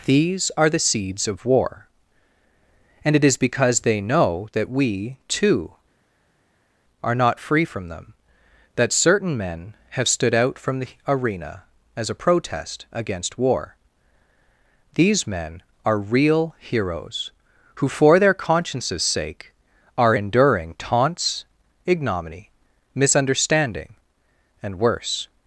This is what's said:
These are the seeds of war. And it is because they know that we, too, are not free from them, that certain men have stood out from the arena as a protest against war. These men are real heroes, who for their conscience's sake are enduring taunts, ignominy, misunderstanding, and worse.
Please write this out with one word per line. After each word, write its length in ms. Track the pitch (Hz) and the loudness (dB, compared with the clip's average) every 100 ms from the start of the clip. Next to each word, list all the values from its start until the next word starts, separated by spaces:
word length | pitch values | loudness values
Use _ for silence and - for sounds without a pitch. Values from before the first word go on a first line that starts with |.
These 440 | - 139 165 185 - - | 4 2 2 -2 -4 0
are 120 | 156 | 0
the 100 | 160 | 2
seeds 480 | - 113 95 98 - | 0 -2 -4 -6 -6
of 180 | 98 | -6
war. 400 | 120 127 - - - _ _ _ _ _ _ _ _ _ _ _ | 2 2 2 -6 -20 _ _ _ _ _ _ _ _ _ _ _
And 120 | 147 | 0
it 80 | 151 | 4
is 140 | 143 123 | 4 4
because 440 | 127 - 127 120 | 0 2 0 2
they 200 | 123 107 | 0 -2
know 460 | 101 151 117 85 110 | 0 0 0 -2 -6
that 160 | 110 107 | -6 -4
we, 480 | 127 135 95 110 135 - | -2 0 -2 -6 -10 -8
too, 440 | - 208 127 80 _ _ _ _ _ _ _ _ _ _ _ _ _ | -2 2 2 -2 _ _ _ _ _ _ _ _ _ _ _ _ _
are 120 | 113 | -4
not 240 | 120 123 - | 2 2 0
free 260 | - 151 | 0 0
from 240 | 165 101 87 | 0 -6 -12
them, 240 | 80 - _ _ _ _ _ _ | -14 -16 _ _ _ _ _ _
that 160 | - 117 | -2 0
certain 460 | - 160 196 185 127 | 2 2 2 0 -4
men 380 | 92 82 95 - _ | -4 -8 -12 -20 _
have 180 | - 120 | -4 -2
stood 260 | - 123 | 0 2
out 240 | 113 127 - | 2 0 -2
from 220 | - 131 | -6 -6
the 80 | 127 _ - | -8 _ -4
arena 560 | 135 123 95 73 92 _ _ _ - | -2 -2 -6 -12 -14 _ _ _ -10
as 140 | 113 | -8
a 60 | 107 | -2
protest 680 | - 175 - 80 - - - | 0 0 0 -10 -10 -16 -12
against 460 | 113 110 92 - - | -10 -8 -8 -8 -2
war. 380 | 127 92 - _ _ _ _ _ _ _ _ _ _ _ _ - | 0 0 -4 _ _ _ _ _ _ _ _ _ _ _ _ 2
These 320 | 185 214 - | 2 2 -2
men 340 | 90 80 85 _ _ 110 | -6 -6 -12 _ _ -2
are 140 | 107 | -2
real 560 | 101 123 151 160 160 _ | 0 2 4 2 -2 _
heroes, 720 | - 117 95 82 - - - _ _ _ _ - | -4 -2 -2 -6 -8 -12 -12 _ _ _ _ -6
who 120 | 135 | -4
for 300 | - 151 180 | 4 6 8
their 160 | 196 | 6
conscience's 720 | 185 - 165 170 127 - 87 | 2 0 0 0 -8 -6 -4
sake 480 | - - 78 - - _ _ _ _ - | -2 -2 -6 -10 -20 _ _ _ _ 2
are 200 | 120 110 | 2 2
enduring 600 | 101 120 143 101 80 - | 2 4 4 2 -4 -14
taunts, 680 | - 120 139 175 - - - _ _ _ - | -2 0 0 -2 -6 -6 -14 _ _ _ -4
ignominy, 640 | 180 131 90 82 85 - _ _ _ _ 131 | -2 -2 -4 -6 -14 -20 _ _ _ _ 2
misunderstanding, 1000 | 135 147 135 135 - 156 143 82 73 - _ _ _ _ _ _ | 4 4 2 0 2 0 0 -6 -12 -20 _ _ _ _ _ _
and 180 | 104 90 | -10 0
worse. 480 | 117 95 - - - _ | 0 0 -6 -8 -10 _